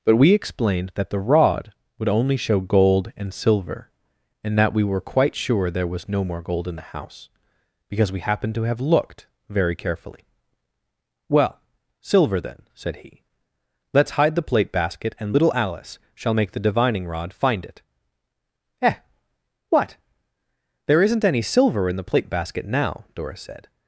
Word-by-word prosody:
But 110 - +6
we 140 - +8
explained 100 - -1
that 100 - -3
the 100 - -2
rod 125 -1 +3 0.3
would 110 -1 0
only 125 +7 +2
show 110 -4 +1
gold 95 0 +3
and 100 -2 -8
silver, 105 -3 -1 0.5
and 105 0 -2
that 110 0 +4
we 110 -1 +2
were 95 -2 -1
quite 130 +8 +1
sure 100 -7 0
there 90 0 -2
was 90 +3 -8
no 100 -1 -1
more 85 -2 -6
gold 85 +1 -4
in 90 - -6
the 80 - -14
house, - - -13 0.6
because 105 -1 +1
we 95 -1 -6
happened 105 +3 -2
to 115 - -2
have 120 +1 -2
looked 155 +4 0 0.2
very 95 -4 0
carefully. - - -7 1.1
'Well, - - +3 0.4
silver, - - +3
then,' - - -13
said - - -8
he; - - -22 0.7
'let's 145 +1 +3
hide 150 +2 +4
the 170 -1 -3
plate 110 -5 +2
basket, 90 +5 -3
and 105 -1 -4
little 165 +3 +4
Alice 110 -9 -4 0.2
shall 110 - -2
make 105 -4 0
the 105 - -3
divining 110 -4 +1
rod 85 +2 -7
find 120 -8 0
it. - - -19 1.0
Eh! - - +4 0.7
what?' - - +2 0.9
'There 155 +5 +6
isn't 220 +1 +2
any 125 -12 +3
silver 245 - +3
in 90 - -3
the 95 - -8
plate - - +1
basket - - -4
now,' - - -2
Dora - - -8
said. - - -15
105 Hz, 170 wpm, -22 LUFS, 95-125 Hz, 1.1 s, we